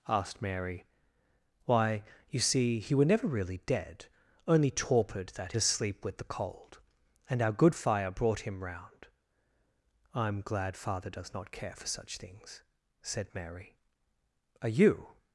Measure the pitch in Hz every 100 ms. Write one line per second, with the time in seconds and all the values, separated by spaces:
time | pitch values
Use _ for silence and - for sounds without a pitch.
0 | - 107 92 - 101 92 92 87 - _
1 | _ _ _ _ _ _ - 117 110 107
2 | - - _ 127 - 135 120 113 - 135
3 | 147 226 226 117 90 92 - 120 82 82
4 | - _ _ _ - 165 143 - - 123
5 | 104 101 90 - 92 113 - - 107 98
6 | 104 - - - 92 - - - _ _
7 | _ _ - 123 110 104 165 - 131 104
8 | 95 92 117 104 - 95 92 85 - _
9 | - _ _ _ _ _ _ _ _ _
10 | _ 135 110 101 - 104 95 92 - 95
11 | 92 90 92 98 - - 92 - - -
12 | - - 92 98 - - _ _ _ _
13 | - - 98 98 85 87 95 _ _ _
14 | _ _ _ _ _ _ 117 113 202 -
15 | - - _